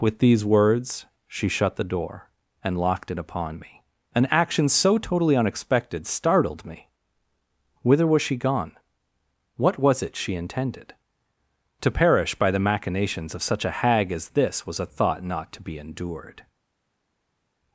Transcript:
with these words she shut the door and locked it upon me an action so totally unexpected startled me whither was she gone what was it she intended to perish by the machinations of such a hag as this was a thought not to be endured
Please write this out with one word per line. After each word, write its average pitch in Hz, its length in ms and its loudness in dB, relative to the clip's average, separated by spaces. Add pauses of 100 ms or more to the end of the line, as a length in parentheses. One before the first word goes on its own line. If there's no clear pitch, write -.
with 110 160 2
these 120 260 6
words 107 640 2 (220)
she - 200 -4
shut 95 280 0
the - 80 -4
door 87 480 -6 (320)
and 90 160 -2
locked 90 320 -2
it 85 80 -6
upon 80 400 -8
me - 240 -20 (320)
an 123 160 4
action 160 360 0
so 190 300 2
totally 170 380 0
unexpected 113 720 -2
startled - 580 0
me - 240 -16 (960)
whither 147 240 4
was 156 160 4
she - 120 -2
gone 120 380 -2 (840)
what 151 200 0
was 135 240 2
it - 140 -8
she - 180 -6
intended 101 600 -6 (880)
to - 100 2
perish 143 420 2
by 101 160 2
the 95 100 0
machinations 98 760 -2
of 85 80 -6
such - 200 -2
a 90 140 -4
hag 110 340 2
as 82 180 -6
this - 360 -2
was 85 140 -8
a 90 80 -6
thought 90 360 -2
not 85 300 -8
to - 80 -18
be 80 160 -10
endured 80 680 -12 (1300)